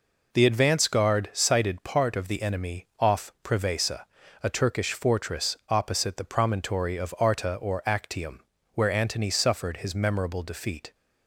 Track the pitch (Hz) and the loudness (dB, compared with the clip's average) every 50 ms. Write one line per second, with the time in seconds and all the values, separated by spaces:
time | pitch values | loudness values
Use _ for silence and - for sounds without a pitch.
0 | _ _ _ _ _ _ _ 120 123 127 117 113 135 143 160 156 - - - 117 | _ _ _ _ _ _ _ 4 6 6 6 4 4 4 4 2 2 2 4 4
1 | 107 107 107 104 101 - - - - - 131 117 110 98 90 - _ - - 147 | 4 4 4 2 -2 -4 -4 -2 2 2 4 2 2 0 -4 -4 _ -2 0 0
2 | 135 120 - 98 92 92 107 - 107 104 101 92 92 87 87 87 - _ _ - | 0 0 -2 -4 -4 -4 -4 -4 -2 -2 -2 -2 -4 -6 -6 -8 -12 _ _ 2
3 | 117 107 101 - - - _ _ _ - 120 101 98 95 87 78 - - - - | 4 4 4 2 -2 -14 _ _ _ -2 0 0 0 0 0 0 -2 -4 -4 -8
4 | - _ _ _ - - - - - 98 - - 135 120 - - - - - - | -14 _ _ _ -20 -20 -16 -6 -6 -4 0 2 0 0 0 -2 -4 -4 -6 0
5 | - 127 117 107 - - 87 78 - - - _ _ - 113 107 - - 104 - | 2 2 2 2 0 -6 -6 -4 -4 -4 -4 _ _ 0 0 0 0 0 -2 -2
6 | - 101 92 - 95 _ - - 113 113 107 95 - - 101 92 90 87 90 85 | -2 -4 -4 -6 -10 _ 0 2 2 2 2 -2 -2 -2 -2 -2 -2 -2 -2 -4
7 | 90 87 - - 117 113 107 - - 90 90 104 - 101 92 92 - 107 107 101 | -6 -6 -2 2 2 2 2 2 -2 -4 -4 -4 -4 -4 -4 -2 0 -2 -2 -2
8 | - _ - 95 82 76 64 - _ _ _ _ _ _ _ - 107 104 92 107 | -4 _ -8 -6 -6 -8 -10 -14 _ _ _ _ _ _ _ 0 2 2 2 0
9 | 113 113 - 117 107 101 - - - 123 98 - - 87 82 - - 98 85 101 | 0 0 -2 -2 -2 -2 0 2 2 2 2 2 -4 -8 -6 -6 -8 -6 -2 0
10 | 104 104 104 98 92 87 92 90 87 82 85 - - 110 85 - - - _ _ | 0 0 0 0 -2 -2 -4 -6 -6 -8 -10 -8 -6 -8 -8 -8 -12 -18 _ _
11 | _ _ _ _ _ | _ _ _ _ _